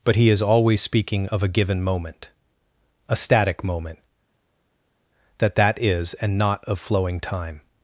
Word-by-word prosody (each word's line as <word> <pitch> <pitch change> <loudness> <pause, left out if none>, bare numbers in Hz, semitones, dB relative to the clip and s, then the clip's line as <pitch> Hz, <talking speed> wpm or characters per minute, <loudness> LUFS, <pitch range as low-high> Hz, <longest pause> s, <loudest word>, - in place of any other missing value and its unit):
But 115 - +2
he 115 +1 +5
is 105 -1 +4
always 110 0 +4
speaking 105 -3 -1
of 105 -1 -3
a - - +2
given 95 -1 -1
moment 90 -3 -6 0.8
a - - +1
static - - +3
moment, 80 -3 -7 1.4
that - - 0
that 105 +1 +2
is 85 -6 0
and 100 -3 -3
not 100 0 -1
of 100 -4 -5
flowing 90 -2 -3
time. 85 -5 -8
100 Hz, 155 wpm, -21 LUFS, 90-105 Hz, 1.4 s, he